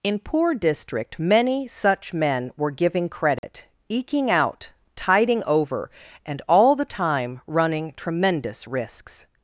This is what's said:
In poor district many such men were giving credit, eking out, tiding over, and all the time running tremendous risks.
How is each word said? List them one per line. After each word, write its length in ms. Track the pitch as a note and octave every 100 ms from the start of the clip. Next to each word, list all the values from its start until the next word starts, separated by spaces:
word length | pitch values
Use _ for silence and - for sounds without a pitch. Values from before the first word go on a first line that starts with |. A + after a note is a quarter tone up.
In 140 | G3+ G#3
poor 380 | - D#4 E4+
district 640 | C4 E3 D3 - A#2 A2+ -
many 480 | E3 A3 B3 C4 C4
such 440 | - G3+ F#3+ -
men 400 | E3 D3+ C3 B2 -
were 140 | D3
giving 360 | C3+ F3 F3+ F3
credit, 600 | - D#3 C3+ - - - _ _
eking 440 | A3+ B3 C#4+ C4
out, 400 | F3 C3 - - _ _
tiding 480 | - - F#3+ A#3 A#3
over, 460 | - D#3 D3 A#2+ C#2+ - - -
and 160 | - C#3 -
all 260 | F3 B3
the 100 | C#4
time 560 | C#4+ - E3+ C#3 B2 B2+
running 480 | - D#3+ D#3+ D#3 D#3+
tremendous 720 | - - E3 F#3+ E3 A#2+ G#2 A#2
risks. 600 | B2+ A2 - - - - _